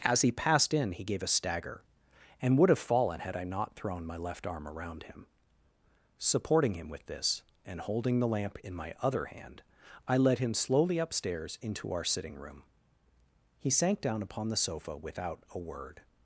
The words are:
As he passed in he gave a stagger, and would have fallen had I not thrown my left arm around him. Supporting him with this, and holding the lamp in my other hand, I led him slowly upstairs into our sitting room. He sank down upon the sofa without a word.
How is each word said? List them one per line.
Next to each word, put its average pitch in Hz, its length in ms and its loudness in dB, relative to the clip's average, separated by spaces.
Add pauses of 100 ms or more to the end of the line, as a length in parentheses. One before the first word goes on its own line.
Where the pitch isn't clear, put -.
As 123 180 4
he 123 100 6
passed 156 420 2
in 131 200 0
he 98 100 -8
gave 98 180 -2
a 90 60 -4
stagger, 85 560 -2 (580)
and 131 160 6
would 180 120 8
have 165 100 6
fallen 113 400 2
had 92 160 -6
I 90 80 -4
not 95 320 -4
thrown 90 300 -6
my 85 120 -6
left 87 300 -6
arm 78 200 -6
around 80 360 -10
him. - 240 -16 (920)
Supporting 139 560 2
him 82 160 -8
with 78 160 -10
this, - 380 -4 (220)
and 90 160 -8
holding 120 380 2
the 123 80 4
lamp 104 320 0
in 95 140 -10
my 82 280 -8
other 123 240 0
hand, - 360 -16 (460)
I 127 100 4
led 131 220 6
him 123 140 2
slowly 160 440 2
upstairs 90 640 -4
into 107 320 -4
our 85 100 -2
sitting - 320 -2
room. 71 280 -12 (960)
He 143 100 0
sank 170 320 2
down 110 220 -2
upon 110 260 -4
the 110 80 0
sofa 78 400 -4
without 80 460 -6 (100)
a 95 60 -6
word. 69 420 -10 (240)